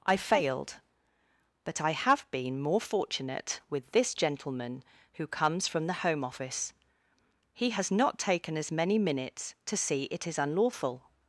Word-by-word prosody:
I 190 0 +6
failed; 135 -8 +1 0.8
but - - -4
I 155 +1 +3
have 270 - +4
been 130 +1 -3
more 160 +10 +2
fortunate 135 -12 -2
with 140 -2 -5
this 250 - +4
gentleman 135 -4 -2 0.3
who 160 -2 -6
comes 160 +6 +2
from 165 0 -1
the 185 - 0
Home 165 -6 +1
Office. 130 +1 -4 0.8
He 245 0 +1
has 195 -3 0
not 240 +8 +4
taken 170 -4 0
as 155 +1 -3
many 170 +7 +3
minutes 145 -10 -2
to 210 - -2
see 140 -7 +1
it 170 +5 -5
is 165 -2 -4
unlawful." 145 - 0
155 Hz, 155 wpm, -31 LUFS, 135-190 Hz, 0.8 s, I